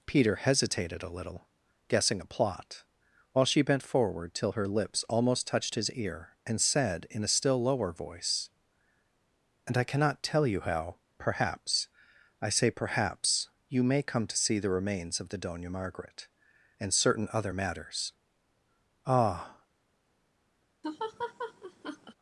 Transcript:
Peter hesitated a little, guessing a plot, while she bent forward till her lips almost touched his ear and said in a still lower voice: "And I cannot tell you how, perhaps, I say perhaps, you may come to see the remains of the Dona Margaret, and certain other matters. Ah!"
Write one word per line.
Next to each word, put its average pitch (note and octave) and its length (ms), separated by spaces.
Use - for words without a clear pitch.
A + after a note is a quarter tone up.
Peter A2 320
hesitated F2 640
a F2 60
little, F2 340
guessing G#2 340
a - 40
plot, - 580
while C3 120
she - 160
bent C#3 220
forward F2 500
till G#2 200
her G2+ 140
lips G2+ 420
almost A#2+ 380
touched - 280
his A2 160
ear E2+ 440
and A2+ 140
said G#2 500
in G#2+ 140
a G#2 60
still C3 320
lower A#2+ 300
voice: E2+ 580
"And A#2+ 100
I B2 60
cannot C#3+ 400
tell D3+ 220
you G2 160
how, E2+ 380
perhaps, - 680
I A2 80
say A2+ 220
perhaps, - 760
you B2 140
may C3+ 180
come A#2 260
to - 100
see G#2+ 220
the G2 120
remains F#2 480
of F2+ 100
the G#2 80
Dona F2 320
Margaret, - 580
and G2 140
certain A2 380
other G#2 220
matters. F2 600
Ah!" A2+ 520